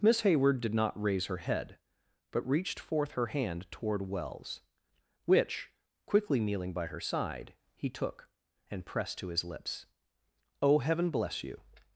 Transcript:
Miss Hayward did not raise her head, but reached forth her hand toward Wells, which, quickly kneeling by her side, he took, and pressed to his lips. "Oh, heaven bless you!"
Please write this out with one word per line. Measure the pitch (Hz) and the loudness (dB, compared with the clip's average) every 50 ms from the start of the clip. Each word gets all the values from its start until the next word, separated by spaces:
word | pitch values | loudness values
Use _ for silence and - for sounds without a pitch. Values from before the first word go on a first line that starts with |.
| 202 | 6
Miss | 214 233 - | 6 4 6
Hayward | - 202 170 143 135 139 139 123 | 4 4 6 6 6 4 4 4
did | 117 110 107 | 0 0 2
not | 110 110 104 - 107 | 2 2 0 0 0
raise | 104 104 98 95 92 | 0 2 2 0 0
her | - 92 | -2 -6
head, | 90 - 135 113 82 - - - _ _ _ _ _ _ _ _ _ _ _ | -4 -2 -2 -2 -2 -2 -6 -14 _ _ _ _ _ _ _ _ _ _ _
but | - 120 - | -4 -2 0
reached | 123 135 165 190 - - - | 2 0 0 0 -2 -8 -8
forth | - - 160 151 147 143 | -6 -2 -2 -2 -2 0
her | - 131 120 | -2 -2 -2
hand | 110 - 143 123 95 85 85 90 - | 0 0 -2 0 0 -2 -4 -6 -10
toward | - - - 107 107 98 | -10 -4 -2 -2 0 -2
Wells, | 98 92 98 92 78 67 - - - - - - _ _ _ _ _ _ _ _ _ _ _ _ _ | -2 -2 -4 -4 -4 -6 -8 -10 -10 -12 -12 -12 _ _ _ _ _ _ _ _ _ _ _ _ _
which, | - 185 156 107 - - - - - _ _ _ _ _ _ _ | 4 4 4 4 2 -4 -10 -10 -14 _ _ _ _ _ _ _
quickly | - - 214 208 - 147 120 | 2 2 2 4 4 0 2
kneeling | 107 104 101 95 90 92 87 | 2 2 0 0 -2 -2 -2
by | 87 82 | -4 -4
her | 80 78 82 | -4 -6 -8
side, | - - - 156 117 80 69 62 58 - - _ _ _ _ | -6 -4 -2 -2 -2 -2 -4 -8 -10 -14 -18 _ _ _ _
he | _ - 131 | _ -6 -6
took, | - - 131 85 - - - _ _ _ _ _ _ _ _ _ | -4 -4 -4 -4 -6 -10 -20 _ _ _ _ _ _ _ _ _
and | 107 92 87 | -8 -8 -8
pressed | - - 117 98 - - - | -4 -4 -4 -2 -2 -6 -8
to | 104 | -6
his | 90 85 87 - | -4 -4 -4 -4
lips. | 87 82 - - - - - - _ _ _ _ _ _ _ _ _ _ _ _ _ _ _ | -6 -10 -8 -8 -10 -10 -10 -12 _ _ _ _ _ _ _ _ _ _ _ _ _ _ _
"Oh, | - 143 147 147 | 4 4 4 4
heaven | 123 156 165 160 175 175 | 4 0 0 0 0 0
bless | 143 120 98 87 - - - | 0 0 -2 -2 -4 -8 -8
you!" | 65 - - - - - - _ _ _ | -10 -10 -12 -16 -20 -20 -20 _ _ _